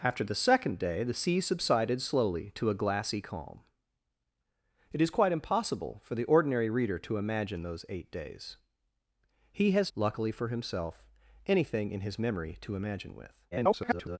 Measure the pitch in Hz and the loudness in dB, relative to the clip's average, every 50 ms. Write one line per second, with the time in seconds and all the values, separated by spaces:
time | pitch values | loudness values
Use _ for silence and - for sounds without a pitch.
0 | - 127 - - 123 98 104 - - 247 254 254 - 143 95 87 92 87 82 90 | 0 0 0 0 -2 -2 -2 0 4 4 4 4 4 -2 -2 0 0 0 0 0
1 | 120 123 117 - - 180 175 185 180 - 185 170 - - 135 113 113 113 123 127 | 0 -2 -2 0 0 2 2 2 2 0 -2 -2 2 2 4 4 4 0 0 -2
2 | - - - 135 117 101 87 82 - 101 - - 123 110 104 98 107 101 98 101 | -2 0 2 2 2 2 0 -2 -6 -8 -6 0 0 0 2 2 0 0 0 0
3 | 107 - - 104 - - 104 82 67 - - - - _ _ _ _ _ _ _ | -2 -2 -4 -6 -6 -6 -8 -8 -8 -10 -14 -18 -20 _ _ _ _ _ _ _
4 | _ _ _ _ _ _ _ _ _ _ _ _ _ _ _ _ _ _ - 147 | _ _ _ _ _ _ _ _ _ _ _ _ _ _ _ _ _ _ 2 2
5 | 160 165 - - 208 185 175 160 - - 185 220 220 - 135 92 82 65 - 107 | 2 2 4 4 4 4 4 0 0 0 0 0 0 -2 -4 -4 -4 -8 -10 -12
6 | _ - 123 113 120 - 151 165 160 143 131 120 113 110 110 127 123 101 92 82 | _ -6 -4 -4 4 6 6 6 6 4 2 2 2 2 2 2 2 2 0 -4
7 | - - 113 104 101 104 110 110 104 98 104 85 82 87 85 82 - - 98 90 | -2 -2 -2 -2 0 0 0 -2 -2 -2 -4 -6 -4 -6 -6 -8 -8 -8 -8 -8
8 | - _ - 87 76 65 50 - - - - _ _ _ _ _ _ _ _ _ | -8 _ -10 -10 -8 -8 -12 -12 -14 -16 -16 _ _ _ _ _ _ _ _ _
9 | _ _ _ _ _ _ _ _ _ _ _ - 202 208 185 202 196 - _ - | _ _ _ _ _ _ _ _ _ _ _ 2 4 4 6 4 2 0 _ 0
10 | 104 107 - - 110 110 110 - 120 113 120 117 117 - - 92 85 82 - - | 0 0 2 0 -2 -2 -2 -2 -4 -2 -2 -4 -4 -4 -4 -4 -4 -4 -8 -12
11 | - - _ _ _ - - - - - 196 185 156 - - 110 104 101 - 98 | -20 -20 _ _ _ -20 -20 -10 -2 2 2 2 2 2 0 -2 -2 -2 -4 -4
12 | 98 107 95 - 113 120 107 90 80 80 78 - - - 101 95 98 104 101 95 | -4 -4 -2 -2 -2 0 0 -2 -4 -6 -8 -10 -8 -6 -4 -4 -2 -4 -4 -6
13 | - - 50 52 52 - _ _ _ _ - 127 120 185 220 - - - 240 - | -8 -12 -14 -14 -16 -18 _ _ _ _ -2 2 4 4 2 2 0 -2 -2 -2
14 | - - - | -2 -6 -6